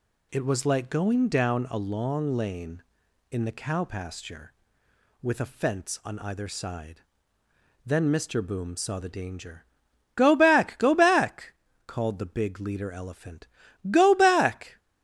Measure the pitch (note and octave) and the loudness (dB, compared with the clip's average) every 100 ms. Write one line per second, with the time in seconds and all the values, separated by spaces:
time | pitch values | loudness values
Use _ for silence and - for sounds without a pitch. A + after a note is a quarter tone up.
0 | _ _ _ C3+ C3 B2+ C#3+ C3+ B2+ D3+ | _ _ _ -4 -2 -2 0 0 -2 -2
1 | G3 B3 B3 C#3 A#2+ A#2+ B2+ A2+ G2+ G#2 | 2 2 2 2 2 0 -2 -4 -4 -4
2 | B2 D3 D3+ B2 G#2+ F2 E2+ E2+ _ _ | -4 -2 -2 -2 -2 -6 -10 -14 _ _
3 | _ _ _ B2 A2+ - - D#3+ F3+ G#2 | _ _ _ -4 -4 -6 -6 -4 -4 -8
4 | F2 - - E2+ - _ _ _ _ _ | -10 -12 -16 -16 -18 _ _ _ _ _
5 | _ _ B2 A2+ A#2+ _ D3+ G2+ - - | _ _ -6 -4 -6 _ -4 -4 -8 -12
6 | A2 G#2+ G2+ G2 G2+ - F#2+ F2 D#2 D#2+ | -10 -10 -8 -8 -8 -8 -10 -10 -14 -20
7 | _ _ _ _ _ _ _ _ B2 D#3 | _ _ _ _ _ _ _ _ -4 0
8 | D#3 D#3 - A#2+ F#2 F#2+ F2 F2 - F#2+ | 2 0 -2 -6 -4 -6 -6 -8 -8 -8
9 | F2+ F#2+ F#2 F#2 F2+ E2 _ _ _ _ | -8 -10 -10 -12 -14 -20 _ _ _ _
10 | _ - C4+ D4+ D#4+ D4+ - - A#3+ D#4+ | _ 2 4 6 6 6 2 0 2 6
11 | E4+ F4+ C3 - - _ _ _ - - | 6 6 2 -6 -20 _ _ _ -10 -2
12 | A2+ F#2+ F#2+ - G#2 F#2 G2+ G2 G2+ F2+ | -2 -2 -6 -2 -4 -4 -6 -6 -6 -8
13 | F#2 E2+ F#2 D#2+ - _ - _ F#3 C#4 | -12 -12 -16 -18 -20 _ -20 _ 2 6
14 | F#4+ F#4+ F#4+ F4+ C3+ - - _ _ _ | 6 8 6 6 2 -2 -20 _ _ _